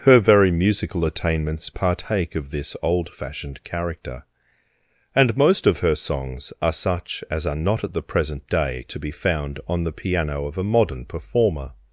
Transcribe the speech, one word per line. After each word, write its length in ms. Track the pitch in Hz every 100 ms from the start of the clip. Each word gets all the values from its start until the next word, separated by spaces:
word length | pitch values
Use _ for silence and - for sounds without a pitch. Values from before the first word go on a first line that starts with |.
Her 160 | - 127
very 320 | 107 104 95
musical 560 | 85 98 104 90 90
attainments 640 | 80 - 87 80 78 78 -
partake 680 | - 92 87 - 107 85 80
of 140 | 69
this 260 | 73 69 -
old 280 | 80 90 82
fashioned 520 | - 67 71 73 67
character, 600 | - 85 85 78 - 62 _ _ _ _ _ _ _ _ _
and 220 | - 127
most 320 | 113 147 196 -
of 140 | 87
her 160 | 85 76
songs 560 | - 71 65 64 - -
are 100 | 82
such 500 | - 98 87 - - -
as 160 | 78
are 120 | 78 73
not 260 | 85 113
at 100 | 101
the 100 | 82
present 460 | - 90 76 71 _
day 360 | 85 69 62 -
to 120 | 78
be 120 | 73
found 480 | - 95 78 71 69 -
on 160 | 87
the 80 | 82
piano 560 | - 92 87 76 71 73
of 100 | 85
a 60 |
modern 420 | 98 117 104 64
performer. 680 | - 80 - 123 113 76 67 - _